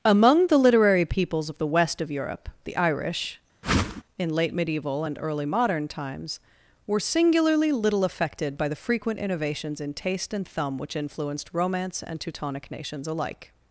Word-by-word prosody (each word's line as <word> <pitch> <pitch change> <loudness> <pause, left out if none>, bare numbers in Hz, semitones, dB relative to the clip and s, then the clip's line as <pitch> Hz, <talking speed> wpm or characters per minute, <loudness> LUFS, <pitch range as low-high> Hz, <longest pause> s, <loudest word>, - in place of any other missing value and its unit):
Among 235 - +8
the 310 -4 +6
literary 220 -9 +7
peoples 160 -2 -1
of 155 -1 -9
the 155 - 0
west 165 +1 +2
of 160 - -4
Europe, 140 -2 -6
the - - -10
Irish, - - -1 0.8
in 170 -4 -2
late 165 0 +1
medieval 155 -4 -2
and 150 -2 -5
early 150 -2 -3
modern 180 -3 +1
times, 145 +1 -8 0.5
were 210 0 +1
singularly 320 - +4
little 215 -7 +2
affected 155 -5 -3
by 150 - -1
the 150 - -3
frequent 225 +2 -2
innovations 155 -5 -4
in 145 0 -5
taste 185 +6 -4
and 195 -4 -4
thumb 140 -4 -4
which 150 +2 -7
influenced 145 0 -5
Romance 185 +1 -1
and 160 -1 -8
Teutonic 145 -5 -7
nations 150 -1 -8
alike. 160 -1 -6
165 Hz, 160 wpm, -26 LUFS, 150-205 Hz, 0.8 s, Among